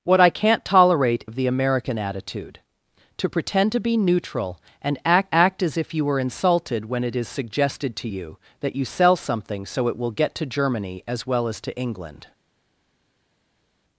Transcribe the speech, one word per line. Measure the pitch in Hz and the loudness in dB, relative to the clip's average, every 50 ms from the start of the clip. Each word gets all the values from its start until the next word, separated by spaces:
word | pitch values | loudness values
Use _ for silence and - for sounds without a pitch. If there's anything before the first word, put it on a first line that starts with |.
| _ | _
What | 175 185 185 | 4 6 8
I | 180 180 | 8 6
can't | - - - 214 226 - _ | 6 2 2 2 2 0 _
tolerate | - 196 190 180 180 175 143 135 120 120 110 - | 4 6 8 8 8 6 4 2 2 2 0 -4
of | - 113 | -8 -4
the | 127 127 | -2 0
American | 123 127 131 135 135 135 127 - - 117 110 | 0 0 0 0 0 0 0 -2 -2 -4 -2
attitude. | 104 98 95 98 - - - 107 85 - - - _ _ _ _ _ _ _ _ _ _ _ | -2 -4 -4 -6 -10 -8 -10 -10 -10 -10 -16 -20 _ _ _ _ _ _ _ _ _ _ _
To | - - 180 | -6 -6 -2
pretend | - 175 - - - 190 196 214 | -2 -4 -4 0 0 2 2 2
to | 214 240 | 0 -2
be | 190 233 233 | -2 0 0
neutral | 226 202 180 175 180 - - - 127 101 92 87 - _ - _ _ | 2 4 4 2 2 0 -2 -6 -4 -4 -4 -6 -12 _ -20 _ _
and | - 143 143 - _ | -4 -4 -4 -2 _
act | 156 175 190 190 _ | 2 2 2 2 _
act | - 165 175 185 - - | 4 4 4 4 2 -2
as | 190 160 131 | -4 -2 -2
if | 165 156 _ - | -2 -4 _ -2
you | 156 147 | -2 0
were | 143 139 | 0 0
insulted | 135 131 127 - - - 185 175 175 _ - 123 110 104 | 0 0 -2 -4 0 2 2 2 2 _ -2 -4 -4 -4
when | 107 123 120 123 | -4 -4 -2 -2
it | 120 117 | -2 -2
is | 123 117 | -4 -4
suggested | - - - 123 110 - 143 143 135 - - - 127 113 | -4 -6 -8 -8 -4 0 0 0 0 0 -4 -6 -6 -6
to | - - | -6 -8
you | 113 98 95 85 78 - _ _ _ _ _ | -6 -6 -6 -8 -10 -14 _ _ _ _ _
that | - 139 - | -6 -6 -4
you | 139 131 | -4 -6
sell | - - - 180 180 185 | -6 0 4 4 4 4
something | - - - 120 110 - - 104 98 98 | 2 0 -4 -4 -4 -4 -6 -8 -8 -8
so | - - 139 120 120 | -6 -4 -2 -2 -2
it | - | -2
will | - 120 120 | -2 -6 -6
get | 107 - 151 - _ | -2 -2 -2 -2 _
to | - 160 | -6 -8
Germany | 135 - 143 139 135 123 110 101 92 92 92 _ | -4 -2 -2 0 0 0 -2 -4 -6 -8 -10 _
as | - 123 117 - | -8 -8 -8 -4
well | 127 127 120 120 113 | -2 -2 -2 -2 -2
as | 107 - | -6 -6
to | - - - | -10 -10 -8
England. | - 127 120 107 92 87 78 73 - - - _ _ _ _ _ _ _ _ _ _ _ _ _ _ _ _ _ _ _ _ _ _ _ _ _ _ _ _ _ _ _ _ _ | -6 -6 -6 -6 -8 -10 -12 -14 -18 -20 -20 _ _ _ _ _ _ _ _ _ _ _ _ _ _ _ _ _ _ _ _ _ _ _ _ _ _ _ _ _ _ _ _ _